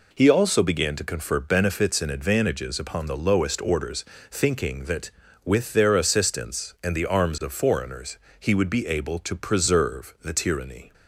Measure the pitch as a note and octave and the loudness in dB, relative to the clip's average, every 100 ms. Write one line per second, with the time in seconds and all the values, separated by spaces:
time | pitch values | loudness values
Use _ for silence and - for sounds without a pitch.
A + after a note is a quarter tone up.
0 | _ - C3+ D3+ G3+ - F#2 D#2+ D#2 D2 | _ 6 6 8 4 2 2 2 -2 -2
1 | - D#2 - D2 C#2 F#2 G2 - G2+ - | -6 -8 -2 -4 2 2 2 0 -2 0
2 | D2+ C#2 D#2+ A2 G#2 C#2 B1+ - D#2 F2 | -4 -4 0 0 0 -4 -8 -8 -8 -6
3 | D#2 D#2+ F2 G2 C#2+ - - E2 B1+ - | -6 -2 2 2 2 -2 0 0 -2 -8
4 | - - - - C#3 C3 E2 C2 D2 E2+ | -12 -20 -16 -2 -2 0 -6 -6 -6 -6
5 | - _ - _ - A2 A#2+ A2 G#2+ G2+ | -6 _ -20 _ 0 0 2 4 6 4
6 | - G#2+ F#2+ - A1+ - - _ F2+ E2 | 4 2 0 -4 -8 -10 -12 _ -4 -2
7 | E2 F#2+ F2 D2+ C#2+ - C3+ E2 B1+ B1+ | 0 2 2 -2 -8 -2 0 0 -4 -12
8 | - - _ _ - G2 F#2 A#2+ E2+ D#2 | -14 -16 _ _ 0 2 2 0 -2 -4
9 | C#2+ E2 - F2+ - G2+ F2 F2 B1+ B1+ | -4 -6 -6 -8 -2 0 4 4 2 -4
10 | - _ E2 D#2+ F2+ D2 B1+ A#1+ - _ | -16 _ -6 -4 -2 -2 -6 -14 -20 _